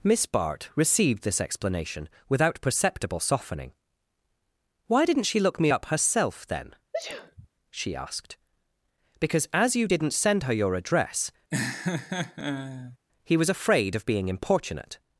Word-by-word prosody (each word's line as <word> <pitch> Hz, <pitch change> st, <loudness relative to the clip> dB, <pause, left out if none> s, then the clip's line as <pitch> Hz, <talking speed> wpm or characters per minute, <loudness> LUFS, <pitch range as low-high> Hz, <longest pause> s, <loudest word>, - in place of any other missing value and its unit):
Miss 220 Hz, +3 st, +5 dB
Bart -, -, -3 dB
received 155 Hz, -, +4 dB
this 105 Hz, -4 st, +1 dB
explanation 85 Hz, -5 st, -4 dB, 0.2 s
without 155 Hz, +5 st, +2 dB
perceptible 130 Hz, -5 st, 0 dB
softening. 65 Hz, -1 st, -2 dB, 1.1 s
"Why 255 Hz, +7 st, +5 dB
didn't 325 Hz, -7 st, +2 dB
she 215 Hz, +2 st, +2 dB
look 190 Hz, -3 st, +1 dB
me 155 Hz, -3 st, +4 dB
up -, -, +1 dB
herself, 155 Hz, -1 st, +1 dB
then?" -, -, -7 dB, 1.0 s
she -, -, -5 dB
asked. -, -, -9 dB, 0.8 s
"Because, 160 Hz, -1 st, +1 dB
as 235 Hz, +8 st, +4 dB
you 230 Hz, -2 st, +2 dB
didn't 170 Hz, -7 st, +1 dB
send 205 Hz, -2 st, +3 dB
her 125 Hz, -, 0 dB
your 100 Hz, -4 st, +1 dB
address, 90 Hz, -1 st, 0 dB, 1.9 s
he 165 Hz, -, +3 dB
was 165 Hz, +2 st, +3 dB
afraid 185 Hz, -, +2 dB
of 105 Hz, -, -10 dB
being 100 Hz, -5 st, -1 dB
importunate." 95 Hz, 0 st, -3 dB
155 Hz, 125 wpm, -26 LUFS, -, 1.9 s, Miss